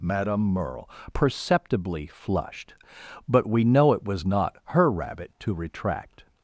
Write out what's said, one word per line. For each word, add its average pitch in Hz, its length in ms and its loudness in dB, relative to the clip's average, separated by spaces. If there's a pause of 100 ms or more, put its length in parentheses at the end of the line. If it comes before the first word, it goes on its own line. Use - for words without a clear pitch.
Madame 98 400 -2
Merle 90 480 -2 (240)
perceptibly 95 920 -2
flushed, - 680 -6 (540)
but 123 200 2
we 113 160 2
know 131 300 6
it - 100 -2
was 95 220 -4
not 98 400 0
her 165 260 4
rabbit 87 480 -8
to 107 140 -4
retract. - 720 -6 (200)